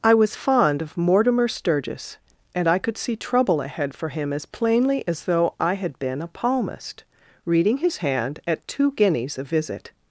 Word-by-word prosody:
I 225 0 +8
was 220 -1 +3
fond 235 - +3
of 160 +3 -9
Mortimer 220 +8 +4
Sturgis, 160 - -3 0.4
and 180 -1 0
I 170 +3 +4
could 225 +3 -4
see 235 - -3
trouble 245 - +1
ahead 140 0 -4
for 160 - -6
him 145 -1 -4
as 145 0 -5
plainly 240 +4 +1
as 170 -2 -4
though 170 -1 +2
I 175 +3 +1
had 175 -8 -6
been 130 +3 -4
a - - -7
palmist 245 +9 -3 0.4
reading 170 +8 +3
his 345 +3 0
hand 135 -2 -2
at 165 -2 -2
two 280 0 +1
guineas 155 - +1
a 135 - -4
visit. 155 +2 -4
170 Hz, 185 wpm, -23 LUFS, 150-230 Hz, 0.4 s, I